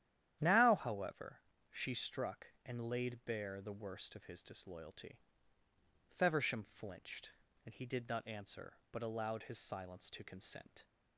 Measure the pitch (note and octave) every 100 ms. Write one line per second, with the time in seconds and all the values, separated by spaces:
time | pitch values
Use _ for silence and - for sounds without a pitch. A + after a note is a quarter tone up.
0 | _ _ _ _ D3+ G#3 B3 G#3+ B2 G2+
1 | F#2+ - - - _ _ _ - - A#2+
2 | - - A2 G2 - - - A#2+ A#2 B2
3 | B2 A#2+ - A2 G2+ G2 G2+ G2+ G#2 F2
4 | - G#2 - F2+ - - - E2 D#2 -
5 | - - _ _ _ _ _ _ _ _
6 | _ - F3+ D#3 - A#2 G#2 - G#2 F2+
7 | - - - - _ _ - - B2 B2+
8 | A#2 A2+ A2 G#2+ G2+ - F2 - _ -
9 | A2+ A2+ A2 A2+ - A#2 - G2 F#2 F2+
10 | - - G2+ F#2 - - - - - _
11 | _